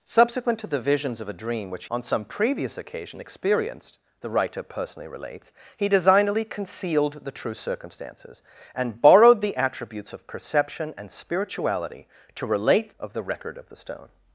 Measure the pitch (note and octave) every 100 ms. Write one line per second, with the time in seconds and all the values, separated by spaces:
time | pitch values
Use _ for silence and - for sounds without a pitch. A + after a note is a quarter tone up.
0 | - - A#3 B3+ A#3+ A3+ F3+ C#3+ A#2+ C#3+
1 | C#3+ A2+ G2+ F2+ A2 A#2 G2 F2+ - A#2+
2 | A#2+ A#2 G#2+ - A3+ B3+ C3 - - E2
3 | E2+ F#2+ - - F#3+ G3+ F2+ B1 - -
4 | _ _ A#2 A2 F#2+ - - - F2+ -
5 | D#2 C2+ C#2 F2 - _ - _ G3+ G3
6 | F3 F#3+ G3+ G#3 A3 - G3 - F3+ D3+
7 | D3 D3 C#3 - A#2+ A2 - F#2 F2+ -
8 | B1+ - - - _ - - B2+ B2 A2
9 | D3 F#3+ A#3 A3+ G3+ B2+ C3 - A2 G#2+
10 | G2+ - - F#2+ - D3+ C#3+ - D#3 -
11 | G2+ - - F3 G3+ - C#3+ F#2+ E2+ C2+
12 | - _ _ - A#2 G#2 A2 F#3+ A3 _
13 | G#2 A2+ F#2+ F2 E2 D2+ - - - -
14 | - _ _